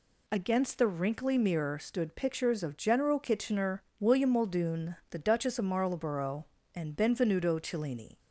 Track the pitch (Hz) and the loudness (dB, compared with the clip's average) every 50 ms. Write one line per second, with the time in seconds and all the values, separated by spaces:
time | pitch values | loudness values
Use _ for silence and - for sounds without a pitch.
0 | _ _ _ _ _ _ 220 202 180 - 226 247 269 - - - 247 208 175 165 | _ _ _ _ _ _ -4 -2 0 2 2 2 2 0 0 0 0 0 2 0
1 | 180 208 226 - 254 262 262 254 226 196 170 160 151 143 147 147 - - - 180 | -2 -2 -2 -2 -2 0 2 2 2 2 2 2 0 -2 -4 -6 -8 -6 -4 -4
2 | 165 156 - - - 262 - - 254 240 233 208 185 147 143 - - 214 233 254 | -4 -4 -4 -2 -2 -2 -2 0 0 0 0 0 -2 -6 -6 -2 2 2 2 4
3 | 285 294 294 277 - - 226 202 - - 220 202 190 190 190 196 _ _ _ _ | 4 2 0 0 2 0 0 0 0 -2 -2 0 0 -2 -2 -6 _ _ _ _
4 | 202 220 254 269 277 262 247 233 233 196 175 175 170 165 165 165 160 170 175 - | 4 4 4 6 4 2 2 2 0 0 0 -2 -2 -2 -2 -4 -6 -6 -8 -12
5 | _ _ - 165 - 214 226 226 - 254 226 - 202 190 190 185 190 185 180 156 | _ _ -10 -2 2 2 2 2 2 -4 -2 -2 -2 -2 0 0 0 -2 -2 -4
6 | 165 151 147 139 139 135 139 147 160 - _ _ _ _ _ 175 165 151 147 - | -4 -4 -2 -2 -4 -4 -6 -8 -10 -16 _ _ _ _ _ -8 -8 -6 0 0
7 | 208 240 240 240 254 214 196 185 170 175 160 160 - - - 151 151 143 127 113 | 2 2 4 2 2 2 2 2 2 0 0 0 -4 -6 -6 -4 -4 -4 -6 -8
8 | 110 - - _ _ _ | -10 -16 -20 _ _ _